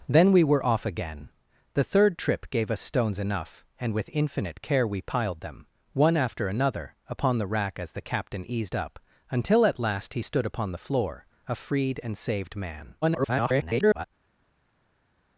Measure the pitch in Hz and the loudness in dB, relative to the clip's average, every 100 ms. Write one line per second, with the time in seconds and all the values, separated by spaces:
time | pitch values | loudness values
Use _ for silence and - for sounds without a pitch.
0 | - 135 190 185 151 143 127 113 107 87 | 4 6 8 6 6 4 2 0 0 -4
1 | 82 76 71 _ _ _ _ - 139 196 | -6 -8 -14 _ _ _ _ -2 2 4
2 | 208 170 - 110 - 113 104 107 - 131 | 4 2 -2 -2 -2 -2 0 -2 0 0
3 | 113 95 101 98 80 - _ _ 123 107 | 0 0 -2 -2 -4 -14 _ _ -2 -2
4 | - 151 147 - 92 - - 139 117 98 | -2 -2 0 -2 -6 -8 0 0 2 -2
5 | - 127 110 80 78 69 - _ _ 135 | -2 -2 -2 -4 -10 -12 -20 _ _ 2
6 | 156 165 131 - 98 104 135 87 71 _ | 4 4 0 -2 -2 0 0 -2 -10 _
7 | - - 135 120 98 107 98 - 87 107 | -12 -2 0 0 0 -2 -2 -4 -8 -8
8 | - 110 - 98 90 120 104 110 78 - | -6 -6 -4 -8 -4 -4 -2 -4 -6 -12
9 | _ _ _ 123 - 226 214 - 113 98 | _ _ _ -4 4 4 4 2 -2 -2
10 | - 123 - 139 107 - 101 90 - 139 | -4 -6 -2 -2 -2 -4 -4 -6 -2 -2
11 | 92 67 _ _ - 123 - 139 131 120 | -2 -6 _ _ -8 -8 -2 0 0 -2
12 | 117 104 - 104 92 101 92 78 76 - | -6 -6 -4 -4 -4 -6 -8 -8 -16 -2
13 | 160 165 175 - 220 135 - - 208 - | -2 0 0 0 0 0 0 2 2 2
14 | - _ _ _ _ _ _ _ _ _ | -6 _ _ _ _ _ _ _ _ _
15 | _ _ _ | _ _ _